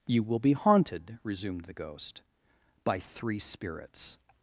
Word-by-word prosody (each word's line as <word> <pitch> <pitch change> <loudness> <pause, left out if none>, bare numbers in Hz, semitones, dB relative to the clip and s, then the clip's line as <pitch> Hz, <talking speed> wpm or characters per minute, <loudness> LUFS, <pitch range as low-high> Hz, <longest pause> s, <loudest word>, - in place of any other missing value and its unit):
"You 120 -2 +4
will 115 +2 0
be 140 +5 +6
haunted," 140 - +4
resumed 95 -4 -5
the 95 - -14
Ghost, 75 -1 -10 0.6
"by - - +1
Three 110 -3 -5
Spirits." - - -6
110 Hz, 135 wpm, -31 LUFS, 90-120 Hz, 0.6 s, be